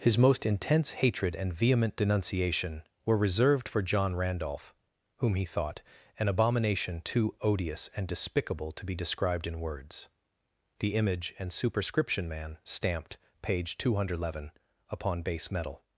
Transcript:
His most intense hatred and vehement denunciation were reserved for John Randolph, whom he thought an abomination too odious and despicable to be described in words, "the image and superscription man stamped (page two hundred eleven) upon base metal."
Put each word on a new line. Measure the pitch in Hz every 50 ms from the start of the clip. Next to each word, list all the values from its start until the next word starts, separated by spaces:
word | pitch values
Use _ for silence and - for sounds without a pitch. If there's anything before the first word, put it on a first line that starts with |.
His | - 120 110
most | 117 123 135 131 - -
intense | 120 104 98 - - 151 160 147 - - - -
hatred | 123 - - 101 90 85
and | 90 95 92 85
vehement | 80 113 123 131 120 117 110 -
denunciation | - 107 101 104 101 - - - 92 92 90 - - - 82 78 78 - _ _ _ _
were | 113 113
reserved | 104 104 98 90 101 123 139 143 131 -
for | - - 113 95
John | - - 101 98 95 90
Randolph, | 90 92 92 90 87 82 73 71 71 - - _ _ _ _ _ _ _ _ _
whom | _ 127 113 98
he | 95 95
thought | - - - 78 76 - - _ - - - - _ _
an | - 110 104
abomination | 95 95 110 117 123 120 113 107 101 - - - 87 82
too | - - - 123 110 107 - _
odious | - 107 104 95 90 80 76 - - - -
and | - 95
despicable | 87 87 - - - _ 143 - - 90 80 80 78
to | 78 - -
be | 90 92
described | 85 - - - - 98 90 90 87 82
in | 85 82 82
words, | 82 80 76 67 69 76 - - - _ _ _ _ _ _ _ _ _ _ _ _ _ _ _
"the | - 104 98
image | 110 110 101 92 87 85 - -
and | - 95 92
superscription | - - - 120 - 104 95 - - 156 147 - - - 87 82
man | 78 78 78 78 80 - _
stamped | - - - - 95 87 80 78 _ - _ _ _ _ _
(page | - - 98 90 90 - -
two | - - 131 110
hundred | 101 101 87 87 82
eleven) | 85 82 78 78 73 78 _ _ _ _ _ _ _ _
upon | - - - 98 90 87
base | 82 90 85 82 - -
metal." | 98 87 80 71 71 - _ _ _